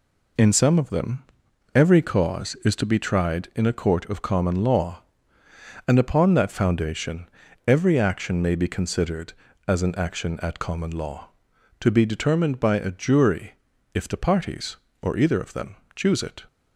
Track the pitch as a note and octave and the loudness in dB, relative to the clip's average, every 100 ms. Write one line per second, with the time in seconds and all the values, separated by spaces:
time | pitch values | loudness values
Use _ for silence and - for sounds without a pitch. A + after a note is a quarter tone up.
0 | _ _ _ - A2 G#2 C3 E3+ C3+ F2+ | _ _ _ 2 4 6 4 4 0 -4
1 | - B2+ _ _ _ _ _ B2 E3 F3 | -4 -8 _ _ _ _ _ 2 6 4
2 | - G#2 E2+ F2 F#2+ - G#2+ - G#2+ A2 | 4 0 0 -2 -10 -2 -2 0 -2 -2
3 | - G2 E2+ E2+ - - A2+ A#2 G#2 E2+ | 0 0 0 -4 -6 -2 -2 0 0 0
4 | - G#2 - F#2 F2+ F2+ A#2 A#2 E2+ E2+ | -2 -10 -2 0 0 0 2 0 -2 -10
5 | _ _ _ _ _ - - - - B2+ | _ _ _ _ _ -20 -20 -10 2 2
6 | B2 D3+ F#3 E3 G2 - F#2+ E2+ D#2+ D#2+ | 4 2 4 4 0 0 0 0 -4 -6
7 | - E2 E2+ _ - _ - C#3+ F#3 D3+ | -8 -10 -14 _ -20 _ 2 2 4 2
8 | G2+ F2 - F2 F2 E2+ F2 - F2 - | 2 -2 -2 0 0 0 -2 -2 -4 -2
9 | E2 D#2+ E2+ - _ _ - F2+ F2+ F2+ | -2 -4 -12 -18 _ _ -2 0 0 -2
10 | E2+ - F2 E2 E2+ - - E2 E2 E2 | -6 -4 -6 -4 -6 -6 -8 -6 -6 -6
11 | D2+ C#2 - _ _ _ _ _ B2 A2 | -8 -10 -18 _ _ _ _ _ 2 2
12 | A2 A2 D3 D#3+ E3 B2+ A2+ G#2 F#2+ F#2 | 2 0 -2 0 -2 0 0 0 -4 -6
13 | - C#3+ B2+ E2 - _ _ _ _ G#2 | 0 4 4 0 -8 _ _ _ _ -6
14 | - - - F#3+ - - - - _ _ | -6 -4 0 0 -2 -10 -12 -14 _ _
15 | F#2 - D#3 A2 - - - - _ - | -4 0 0 0 -4 -10 -10 -16 _ -4
16 | F#3+ F#3+ - - - _ _ | -2 -2 -4 -14 -20 _ _